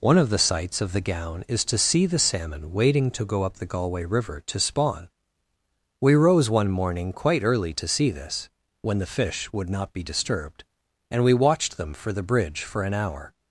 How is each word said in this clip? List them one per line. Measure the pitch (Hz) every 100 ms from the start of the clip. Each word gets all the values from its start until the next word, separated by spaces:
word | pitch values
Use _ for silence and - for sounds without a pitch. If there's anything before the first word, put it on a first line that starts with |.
One | 113 175
of | 131
the | 101
sights | - 85 87 -
of | 101
the | 98
gown | 95 87 82 85 -
is | 117
to | - 110
see | - 170 185
the | 170
salmon | - 92 82 76 78
waiting | 95 127 143 131
to | -
go | 104 101
up | 95 -
the | 90
Galway | 90 90 90
River | 85 113 117 73 -
to | 101
spawn. | - - 147 82 87 _ _ _ _ _ _ _ _ _
We | 135
rose | 147 165 180 117
one | 110 101
morning | 92 92 87 90
quite | - 147 165
early | 104 123 82
to | 78 85
see | - 147
this, | 71 76 - - _ _ _
when | 113 101
the |
fish | 92 - 104 - -
would | 104 90
not | 98 98
be | 92
disturbed, | 82 - - 95 76 - - _ _ _ _
and | 120
we | 123
watched | 123 139 160 - -
them | 80
for | 73 110
the | 101
bridge | 87 123 82 73
for | - 107
an | 98
hour. | 101 101 71 - _ _